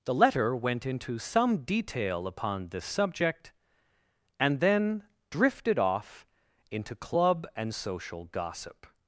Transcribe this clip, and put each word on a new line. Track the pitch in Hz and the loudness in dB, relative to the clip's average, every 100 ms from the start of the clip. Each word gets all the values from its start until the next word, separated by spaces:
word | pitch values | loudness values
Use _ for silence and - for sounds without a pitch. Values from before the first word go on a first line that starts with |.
The | - | -2
letter | 127 254 151 113 | 4 4 6 0
went | 127 123 120 | 2 0 -2
into | 131 127 - 117 | -2 -6 -4 -6
some | - 226 240 202 | 0 2 4 2
detail | 123 214 - 127 98 87 | 0 -4 -2 -4 -2 -2
upon | 92 - 107 98 90 | -4 -4 -4 -4 -6
this | 92 | -8
subject, | - - 202 - 165 - - _ _ _ _ _ _ _ _ _ | -4 -2 -2 0 -2 -2 -18 _ _ _ _ _ _ _ _ _
and | 139 139 | 2 4
then | 180 208 208 214 - _ _ | 4 4 2 -2 -8 _ _
drifted | 151 269 - 233 165 | 2 2 2 0 2
off | 95 98 - - _ _ _ _ _ | 2 0 -4 -20 _ _ _ _ _
into | 107 107 | -8 -6
club | 113 - 170 180 170 165 | -12 -2 2 4 2 -4
and | - 110 | -6 -6
social | 107 104 92 - 85 | -4 -6 -6 -8 -12
gossip. | 87 95 85 - - - - _ | -8 -6 -6 -8 -14 -16 -20 _